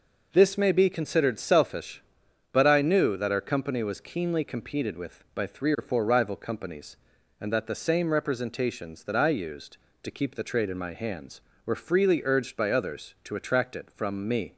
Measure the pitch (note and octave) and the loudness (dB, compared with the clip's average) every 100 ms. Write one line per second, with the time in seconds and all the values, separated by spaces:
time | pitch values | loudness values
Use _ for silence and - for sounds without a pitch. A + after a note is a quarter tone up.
0 | _ _ _ E3+ F#3+ - G3+ F3+ F#3+ F3+ | _ _ _ 6 6 4 2 4 2 0
1 | D3+ E3+ C#3 G#2+ - F3 C#3 F2+ - - | 0 2 2 0 4 4 4 -4 -10 -18
2 | _ _ _ _ _ B2+ C#3 D3 C#3+ F#3+ | _ _ _ _ _ 4 6 4 4 4
3 | C3+ F#2+ G2+ G2 - C#3 C3 B2+ G#2+ G2 | 2 0 0 0 0 -4 -2 -2 -2 -6
4 | - E3+ F3 E3 D3+ A#2+ - C#3+ A#2 F2 | -6 -4 -2 -2 -2 -6 -6 -4 -4 -6
5 | E2+ - _ - G2 - D3 D3+ - A#2+ | -10 -12 _ -6 -6 -2 0 0 0 0
6 | G#2+ B2 G#2+ G2 - E2+ F2 D2+ - - | 4 2 2 -4 -6 -6 -6 -10 -14 -20
7 | _ _ _ _ G#2+ A2 A2 G#2 - E3+ | _ _ _ _ -2 -2 -2 -4 0 0
8 | E3+ D3+ D3+ A#2+ A#2+ - B2 - E2 D#2+ | 2 0 0 -4 -4 -2 -2 -2 -12 -12
9 | - G#2+ D3+ C3+ E2 C#2+ - - _ _ | -4 0 2 0 -4 -10 -16 -20 _ _
10 | A#2 - C#3 - - A#2+ G#2 F#2 F2 E2+ | -12 -6 -6 -4 -4 -2 -2 -4 -6 -6
11 | A2 F2 C2+ - _ _ - A2+ - F#3 | -6 -6 -10 -18 _ _ -6 -6 0 2
12 | G3 D#3+ C3+ C3+ A#2+ - G#2 B2 F#2 D2 | 4 2 2 0 0 -2 0 0 -2 -8
13 | - _ - G2+ - B2+ B2 E2+ - _ | -14 _ -8 -8 0 0 0 -8 -12 _
14 | G#2 G2 G2+ A#2+ F2 | -4 -2 -2 -2 -2